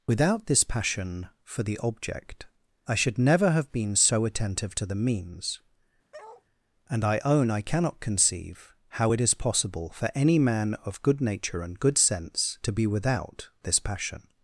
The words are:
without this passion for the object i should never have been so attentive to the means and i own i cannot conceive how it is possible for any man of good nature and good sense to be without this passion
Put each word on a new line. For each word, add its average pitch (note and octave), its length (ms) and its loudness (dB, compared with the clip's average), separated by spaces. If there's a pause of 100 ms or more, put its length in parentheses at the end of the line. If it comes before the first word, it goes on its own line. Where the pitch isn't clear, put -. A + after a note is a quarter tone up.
without D#3+ 400 2
this C#3 160 4
passion F2+ 640 -2 (140)
for - 200 -6
the G#2 140 -2
object - 720 -6 (400)
i A#2+ 80 0
should A#2 220 0
never E3 340 4
have D#3 200 0
been G#2+ 240 -2
so A2+ 300 4
attentive G#2 500 -4
to G#2 100 -4
the F#2+ 80 -6
means G2 680 -4 (1300)
and A2 140 -2
i G#2+ 220 2
own C#3 260 4
i G#2+ 100 -2
cannot E3 380 -2
conceive F2 760 -2 (180)
how A2+ 220 2
it A#2 100 2
is A#2+ 120 2
possible F2+ 560 -2
for - 240 -4
any D3+ 240 4
man A2 380 2 (100)
of - 180 -8
good C#3 160 2
nature G2+ 440 -2
and F2 160 -10
good C#3 180 2
sense - 640 -2
to A2 100 -2
be A2 140 0
without G#2+ 640 -2 (140)
this - 160 0
passion - 480 -6 (160)